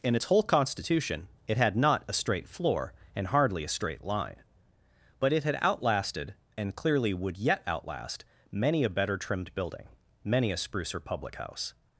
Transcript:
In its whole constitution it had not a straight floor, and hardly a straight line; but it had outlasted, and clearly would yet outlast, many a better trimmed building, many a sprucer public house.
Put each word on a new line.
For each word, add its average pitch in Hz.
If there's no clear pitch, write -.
In 120
its 113
whole 214
constitution 143
it 110
had 110
not 135
a -
straight -
floor, 104
and 98
hardly 104
a 78
straight -
line; 92
but 135
it 151
had 147
outlasted, 104
and 101
clearly 127
would 90
yet 110
outlast, 76
many 143
a 110
better 98
trimmed 92
building, -
many 117
a 87
sprucer 87
public 69
house. -